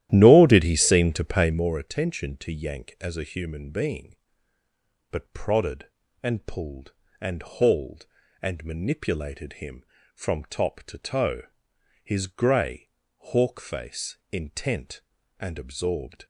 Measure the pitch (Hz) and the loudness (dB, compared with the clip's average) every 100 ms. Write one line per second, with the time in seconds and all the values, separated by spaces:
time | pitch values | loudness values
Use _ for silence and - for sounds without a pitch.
0 | _ 101 110 160 160 104 85 80 - 90 | _ 8 12 12 10 8 6 0 4 4
1 | 85 78 80 101 82 80 85 80 - - | 4 0 -4 0 0 0 -2 -4 -8 -4
2 | 170 - 71 69 - 78 76 69 - _ | -4 -6 -10 -10 -10 -8 -8 -10 -14 _
3 | 90 82 78 95 85 76 71 80 147 80 | -10 -8 -8 -8 -8 -10 -10 -6 -6 -8
4 | 69 _ _ _ _ _ _ _ _ _ | -14 _ _ _ _ _ _ _ _ _
5 | _ 82 _ - - 110 85 65 - _ | _ -10 _ -12 -2 0 0 -8 -18 _
6 | _ _ 123 110 - - 78 67 65 _ | _ _ -6 -6 -6 -10 -10 -12 -18 _
7 | _ _ 98 85 - - 120 82 67 - | _ _ -8 -8 -12 2 2 2 -4 -16
8 | - _ _ _ 95 87 80 80 98 156 | -20 _ _ _ -8 -6 -8 -6 -6 -4
9 | - 80 73 67 73 - 73 64 _ _ | -4 -4 -6 -10 -16 -12 -14 -14 _ _
10 | _ _ - 80 78 - 92 - - - | _ _ -4 -4 -6 -4 -4 -4 -18 -16
11 | - 135 104 60 - _ _ _ _ _ | -8 -4 -2 -4 -12 _ _ _ _ _
12 | - 101 95 - 123 131 69 65 _ _ | -6 -4 -4 0 2 2 -2 -8 _ _
13 | _ _ - 123 123 - - 69 58 - | _ _ -4 0 0 -4 -12 -10 -10 -12
14 | - - _ 95 76 - 143 95 65 - | -14 -16 _ -10 -8 -8 -6 -6 -8 -20
15 | _ _ _ _ 92 80 64 73 90 85 | _ _ _ _ -10 -10 -14 -6 -4 -4
16 | 62 - | -8 -18